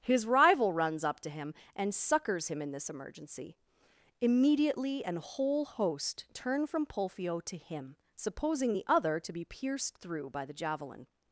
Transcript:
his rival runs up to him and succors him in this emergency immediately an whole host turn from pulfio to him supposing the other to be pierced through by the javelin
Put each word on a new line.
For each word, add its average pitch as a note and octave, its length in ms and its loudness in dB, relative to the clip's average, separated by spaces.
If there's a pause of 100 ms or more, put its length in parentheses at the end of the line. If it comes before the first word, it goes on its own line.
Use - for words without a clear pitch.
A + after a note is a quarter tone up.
his A#3+ 240 2
rival B3+ 480 6
runs D#3+ 300 0
up D3+ 180 0
to - 80 -6
him D3 240 -8 (220)
and G3 180 0
succors G#3+ 540 0
him D3+ 160 -4
in D3 100 -6
this C#3 180 -8
emergency C#3+ 680 -14 (640)
immediately C4+ 840 4
an F3 120 -2
whole C#4 480 0
host - 680 -2
turn C#4+ 340 -2
from D#4 180 0
pulfio F3+ 600 -4
to - 120 -8
him C#3 380 -10 (200)
supposing C4 580 -2
the F#3+ 160 -2
other E3 320 4
to - 120 -10
be E3+ 120 -6
pierced - 540 -6
through D#3 320 -6
by C#3 160 -6
the C#3+ 80 -14
javelin C#3+ 540 -6 (240)